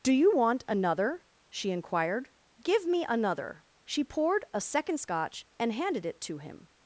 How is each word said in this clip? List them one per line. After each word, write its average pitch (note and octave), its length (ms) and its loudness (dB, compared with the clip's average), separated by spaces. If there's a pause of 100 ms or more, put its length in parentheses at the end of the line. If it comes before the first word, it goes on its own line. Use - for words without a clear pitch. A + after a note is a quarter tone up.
"Do C4 100 4
you E4 200 6
want A#3+ 340 2
another?" G3+ 580 0 (240)
she - 220 -4
inquired. F3 580 -2 (340)
"Give F#4+ 220 2
me F4 220 2
another." G#3 560 -2 (200)
She - 200 -2
poured E4 500 0
a D4+ 80 -2
second D#4 380 -2
Scotch - 500 -6 (120)
and A#3 140 0
handed C4 320 -4
it - 160 -6
to D3+ 180 -8
him. D3 280 -16 (180)